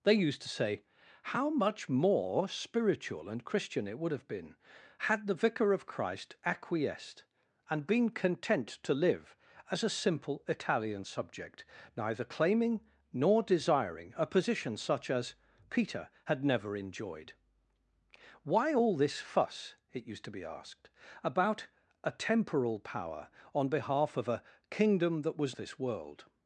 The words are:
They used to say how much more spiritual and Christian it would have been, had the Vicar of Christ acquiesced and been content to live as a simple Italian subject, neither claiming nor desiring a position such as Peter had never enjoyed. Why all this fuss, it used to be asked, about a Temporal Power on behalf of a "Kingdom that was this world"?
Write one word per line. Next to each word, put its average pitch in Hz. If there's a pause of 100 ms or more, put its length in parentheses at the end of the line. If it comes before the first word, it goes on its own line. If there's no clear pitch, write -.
They 208
used 170
to -
say 104 (420)
how 277
much 214
more 131
spiritual 156
and 113
Christian 127
it 110
would 165
have 135
been, 90 (440)
had 214
the 196
Vicar 220
of 185
Christ -
acquiesced - (440)
and 151
been 233
content 180 (140)
to 147
live 131 (320)
as 180
a 220
simple 147
Italian 110
subject, - (300)
neither 113
claiming 220 (320)
nor 190
desiring 123
a 160
position 180
such 139
as 123 (340)
Peter 147 (160)
had 143
never 110
enjoyed. 95 (1120)
Why 233
all 233
this 139
fuss, - (180)
it 127
used 104
to -
be 98
asked, - (340)
about 185 (360)
a -
Temporal 131
Power 82 (240)
on 139
behalf 143
of 127
a 117 (300)
"Kingdom 170
that 147
was 143
this -
world"? 90 (200)